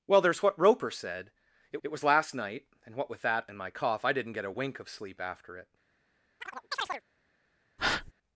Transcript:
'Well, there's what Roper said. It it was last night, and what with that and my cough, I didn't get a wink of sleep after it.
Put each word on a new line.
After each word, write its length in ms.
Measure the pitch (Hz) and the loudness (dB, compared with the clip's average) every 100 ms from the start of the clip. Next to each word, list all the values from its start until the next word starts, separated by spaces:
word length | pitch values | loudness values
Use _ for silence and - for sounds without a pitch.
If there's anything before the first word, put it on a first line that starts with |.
| - | 6
'Well, 140 | 196 | 6
there's 220 | 175 165 | 6 4
what 140 | 202 160 | 2 6
Roper 340 | 190 240 117 | 6 6 0
said. 400 | - 95 90 98 _ _ _ _ | -6 -8 -8 -10 _ _ _ _
It 100 | 147 | -8
it 100 | 147 | -6
was 120 | 151 | 0
last 300 | 147 151 151 | 4 4 4
night, 340 | 131 101 117 _ _ | -6 -6 -8 _ _
and 120 | - | -12
what 140 | 113 131 | -8 -6
with 120 | 110 | -4
that 240 | 123 113 117 | 0 0 -2
and 100 | 101 | -10
my 140 | 92 | -10
cough, 320 | - 131 110 | -2 -2 0
I 80 | 127 | 0
didn't 220 | 135 113 | -2 -4
get 120 | 107 | -6
a 60 | 98 | -6
wink 300 | 95 135 - | -6 -6 -8
of 100 | 104 | -14
sleep 300 | - 101 95 | -12 -14 -8
after 360 | 92 90 - 90 | -10 -10 -14 -18
it. 140 | - _ _ _ _ _ _ _ 466 262 _ 508 427 294 _ _ _ _ _ _ _ - - - - _ _ | -18 _ _ _ _ _ _ _ -14 -14 _ -8 -6 -8 _ _ _ _ _ _ _ -4 -2 -2 -6 _ _